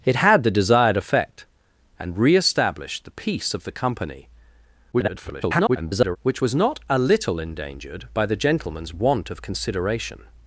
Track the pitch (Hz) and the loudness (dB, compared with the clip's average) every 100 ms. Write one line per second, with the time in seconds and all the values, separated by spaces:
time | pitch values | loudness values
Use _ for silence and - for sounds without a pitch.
0 | - 123 202 214 113 101 95 117 120 98 | 2 4 6 6 4 2 4 6 6 2
1 | - 135 - - - _ _ _ _ _ | 0 0 0 -10 -20 _ _ _ _ _
2 | 87 90 127 185 - - 113 76 71 - | -8 2 4 4 2 2 0 -2 -10 -12
3 | - - - 143 - 95 - - 127 117 | -14 -8 -6 -4 -4 -6 -8 -4 -4 -4
4 | 78 67 - - - _ _ _ _ 123 | -8 -10 -18 -20 -20 _ _ _ _ 0
5 | - - - 71 87 113 123 127 82 95 | 0 -4 -10 -6 -2 0 2 0 -2 0
6 | 92 87 127 123 127 135 226 302 - 131 | 0 0 -4 -2 -2 0 0 -2 -2 0
7 | 131 220 - 85 82 78 71 69 73 90 | 2 0 0 -4 -6 -8 -10 -12 -12 -14
8 | - - 104 104 139 160 - 80 82 82 | -6 -2 0 0 0 0 -2 -8 -10 -2
9 | 120 127 - 90 - 92 - 95 92 113 | 0 0 -4 -10 -8 -6 -4 -4 -2 -4
10 | - - - - | -6 -14 -20 -20